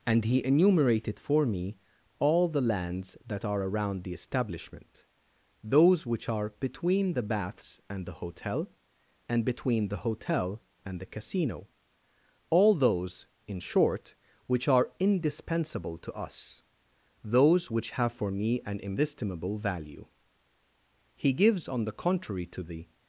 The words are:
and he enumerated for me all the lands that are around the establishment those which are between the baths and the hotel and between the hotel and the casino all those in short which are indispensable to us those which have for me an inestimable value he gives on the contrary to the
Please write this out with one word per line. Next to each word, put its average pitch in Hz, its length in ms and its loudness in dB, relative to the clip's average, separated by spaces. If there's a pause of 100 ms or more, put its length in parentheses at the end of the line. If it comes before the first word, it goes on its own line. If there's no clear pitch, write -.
and 110 200 2
he 120 200 2
enumerated 139 720 4
for 151 260 2
me 98 320 -2 (420)
all 170 280 4
the 151 140 0
lands 92 640 -2
that 107 200 -6
are 104 160 0
around 98 420 -2
the 92 100 -6
establishment - 920 -8 (580)
those 160 420 4
which 117 220 -2
are 107 220 -2 (100)
between 180 540 0
the 127 100 -2
baths 104 560 -4 (100)
and 98 160 -6
the 87 80 -8
hotel 104 560 -4 (600)
and 120 160 0
between 117 440 0
the 101 80 -4
hotel 107 640 -2 (220)
and 92 160 -6
the 82 60 -8
casino 107 600 -4 (840)
all 202 240 6
those 101 540 0 (200)
in 95 120 -6
short - 560 0 (320)
which 123 200 2
are 127 220 4 (100)
indispensable 156 1000 -2
to - 140 -8
us - 500 -10 (600)
those 143 480 4
which 113 220 -2
have 120 220 0
for 101 180 -4
me 107 340 0
an 101 140 -4
inestimable 101 800 -4
value 87 480 -6 (1080)
he 135 180 0
gives 185 340 2
on 120 180 -2
the - 60 -4
contrary 139 560 -2
to - 160 -8
the 82 260 -10 (180)